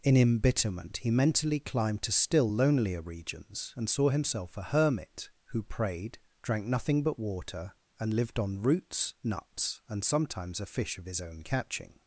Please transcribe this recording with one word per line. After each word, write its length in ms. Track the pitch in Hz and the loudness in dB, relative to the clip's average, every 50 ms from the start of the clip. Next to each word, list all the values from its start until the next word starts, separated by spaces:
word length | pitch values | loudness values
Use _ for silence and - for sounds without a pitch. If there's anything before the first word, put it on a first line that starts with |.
| - | 6
In 140 | 139 131 | 6 8
embitterment 800 | 131 123 120 120 113 - 131 123 - - 110 92 90 - - - | 8 8 6 6 6 4 4 4 4 0 -2 -4 -6 -8 -10 -12
he 140 | - - 117 | -4 0 2
mentally 480 | 113 127 135 156 151 - 151 151 151 143 | 4 4 4 4 4 2 0 0 -2 -2
climbed 420 | - - - 120 110 110 107 104 - | -4 -2 -2 0 0 0 0 -2 -2
to 80 | 113 | -2
still 380 | 98 - - - 165 156 127 | 0 0 0 4 4 4 4
lonelier 540 | 107 104 110 131 143 147 135 113 98 90 85 | 4 4 4 4 4 4 4 2 0 -2 -4
regions, 720 | 80 85 85 85 85 - - 82 - _ 101 - - - - | -6 -8 -12 -10 -10 -10 -10 -10 -16 _ -12 -12 -12 -10 -8
and 160 | 123 113 107 | -6 -4 -4
saw 200 | - - 139 143 | 0 2 2 2
himself 460 | 131 147 143 - - 107 90 - - | 2 2 0 -2 -4 -4 -6 -6 -8
a 60 | 104 | -10
hermit, 680 | 92 - 143 151 156 151 131 92 - _ _ - - - _ _ _ | -6 0 2 4 4 4 2 0 -4 _ _ -16 -16 -16 _ _ _
who 180 | _ - 110 104 | _ -4 -4 -4
prayed, 560 | - - - 113 98 90 85 95 113 - - _ _ _ _ - | -4 -2 -2 -2 -2 -2 -4 -8 -8 -10 -14 _ _ _ _ -2
drank 220 | - 110 110 98 | -2 -2 -2 0
nothing 360 | 113 127 120 - - 143 147 | -2 -2 -2 0 2 0 2
but 160 | 143 156 - - | 2 0 -2 -2
water, 560 | 110 104 95 90 - - - 85 87 95 - _ _ _ _ - | -4 -4 -4 -6 -6 -8 -8 -8 -10 -10 -14 _ _ _ _ -4
and 160 | 110 110 107 | -2 0 2
lived 240 | 113 120 117 - 123 | 0 0 0 -2 -2
on 240 | 104 98 98 98 | -2 -2 -4 0
roots, 540 | 104 127 156 185 - _ - - - - - _ - | 2 2 2 2 -2 _ -8 -6 -6 -8 -8 _ -4
nuts, 580 | 113 101 80 - _ _ - - - - - _ - | -4 -4 -4 -8 _ _ -8 -6 -6 -8 -10 _ -8
and 160 | 107 101 98 | -6 -4 -2
sometimes 560 | - 147 151 156 - - - 90 90 87 - | 0 0 0 0 -2 -4 -8 -8 -8 -8 -8
a 60 | 104 | -8
fish 340 | - - - 113 - - - | -6 -4 -4 -4 -4 -6 -10
of 60 | 85 | -10
his 140 | 92 90 82 | -8 -8 -8
own 220 | 90 82 82 80 | -8 -8 -10 -12
catching. 540 | 80 - 131 131 - _ - - - - - _ _ | -6 -2 -2 -2 -2 _ -8 -10 -10 -14 -20 _ _